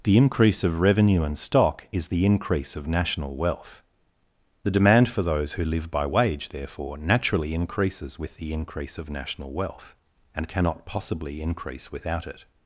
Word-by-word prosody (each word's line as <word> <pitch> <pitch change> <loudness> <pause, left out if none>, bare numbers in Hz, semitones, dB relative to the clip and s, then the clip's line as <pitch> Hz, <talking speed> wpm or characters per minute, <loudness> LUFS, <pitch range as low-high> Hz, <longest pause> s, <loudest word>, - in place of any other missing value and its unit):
The 100 -1 +6
increase 115 -6 +6
of 85 -3 +1
revenue 100 -1 +5
and 75 -1 -3
stock - - +3
is 85 -3 -2
the 90 +1 0
increase 100 -1 +1
of 75 -1 -9
national 80 -4 -1
wealth. 85 0 -4 0.8
The 100 - 0
demand 100 +5 +7
for 115 -4 -2
those 75 -4 -1
who 90 - -3
live 80 0 -3
by 75 -2 -1
wage, 70 +1 +1
therefore, 70 +1 -9
naturally 75 0 +1
increases 85 -2 -2
with - - -10
the 80 -1 -8
increase 80 -3 -6
of 75 -3 -10
national 70 -1 -7
wealth, - - -7 0.4
and 80 +1 -5
cannot 85 -3 -2
possibly 75 -2 -5
increase 80 +2 -7
without - - -5
it. - - -14
80 Hz, 165 wpm, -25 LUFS, 75-95 Hz, 0.8 s, demand